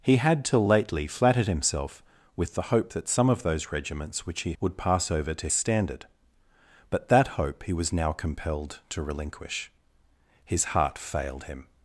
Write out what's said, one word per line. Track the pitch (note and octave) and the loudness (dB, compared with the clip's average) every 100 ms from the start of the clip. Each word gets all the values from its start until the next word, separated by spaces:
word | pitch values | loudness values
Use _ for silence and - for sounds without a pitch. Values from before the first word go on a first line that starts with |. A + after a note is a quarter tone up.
He | - C3 | 4 4
had | D#3 D#3+ | 4 2
till | - B2 G2+ | 2 4 6
lately | G#2+ G#2 D#2+ D2+ | 4 4 -2 -4
flattered | - B2 B2 G2+ | 2 4 4 2
himself | D#2+ - D2+ C#2 - _ _ _ - | 0 0 -2 -6 -10 _ _ _ -4
with | E2+ | -2
the | - | -4
hope | - A#2 - | 2 0 2
that | - - | -6 -2
some | - B2+ | 2 4
of | B2 | 4
those | F2 D#2+ - | 0 -2 -2
regiments | D2+ C#2+ D2+ D2+ - - | -6 -4 -8 -8 -8 -8
which | E2+ | -6
he | F2+ E2 | -6 -2
would | F#2+ - | -4 -2
pass | F#2 F#2 - | 2 2 2
over | D#2+ D2 | -2 -2
to | D#2+ - | -6 -2
standard: | - - A2 F2+ C2 - _ _ _ _ _ _ _ _ | -2 0 0 0 -6 -14 _ _ _ _ _ _ _ _
but | F#2 - | -6 4
that | B2 C3+ | 4 4
hope | - C#2+ - | 0 -4 -4
he | - | -6
was | E2+ E2+ | -2 0
now | F2 D#2+ | 0 0
compelled | D2+ D#2+ D2 E2 D2+ D2 - _ | -2 -6 -4 -4 -6 -6 -14 _
to | - | -6
relinquish. | D2 D2 D2+ - - - - _ _ _ _ _ _ _ | -6 -6 -6 -10 -10 -10 -10 _ _ _ _ _ _ _
His | - E2+ - | -4 -2 0
heart | F2+ C#2+ - | 2 0 -2
failed | - D#2+ C2+ C2+ | -6 -6 -4 -8
him. | - C2+ - _ | -12 -12 -14 _